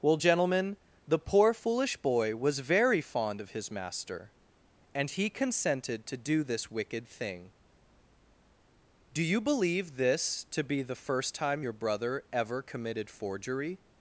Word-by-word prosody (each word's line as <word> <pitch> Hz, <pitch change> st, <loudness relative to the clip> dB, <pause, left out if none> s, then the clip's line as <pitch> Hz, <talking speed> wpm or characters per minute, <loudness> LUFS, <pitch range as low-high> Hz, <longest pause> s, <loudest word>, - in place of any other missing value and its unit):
Well, 155 Hz, +3 st, +5 dB
gentlemen, 180 Hz, +4 st, +4 dB, 0.3 s
the 160 Hz, -, +3 dB
poor 205 Hz, +7 st, +6 dB
foolish 235 Hz, +4 st, 0 dB
boy 115 Hz, -5 st, +1 dB
was 140 Hz, +3 st, +1 dB
very 185 Hz, -, +5 dB
fond 110 Hz, -6 st, -3 dB
of 100 Hz, -2 st, -13 dB
his 110 Hz, -3 st, -6 dB
master, 95 Hz, -4 st, -7 dB, 0.6 s
and 140 Hz, 0 st, 0 dB
he 200 Hz, +3 st, 0 dB
consented 135 Hz, -, -1 dB
to 135 Hz, -, -6 dB
do 155 Hz, +5 st, +1 dB
this 115 Hz, -5 st, -3 dB
wicked 115 Hz, +1 st, -5 dB
thing." 95 Hz, -5 st, -8 dB, 1.6 s
"Do 155 Hz, -, -1 dB
you 185 Hz, +8 st, +3 dB
believe 185 Hz, -, +1 dB
this 130 Hz, +5 st, +2 dB
to 155 Hz, -, 0 dB
be 140 Hz, -1 st, -1 dB
the 130 Hz, 0 st, -6 dB
first 130 Hz, 0 st, -2 dB
time 145 Hz, -1 st, -1 dB
your 120 Hz, -3 st, -3 dB
brother 115 Hz, +4 st, -2 dB
ever 120 Hz, +2 st, -1 dB
committed 115 Hz, -4 st, -6 dB
forgery?" 130 Hz, -, -5 dB
135 Hz, 145 wpm, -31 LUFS, 115-175 Hz, 1.6 s, poor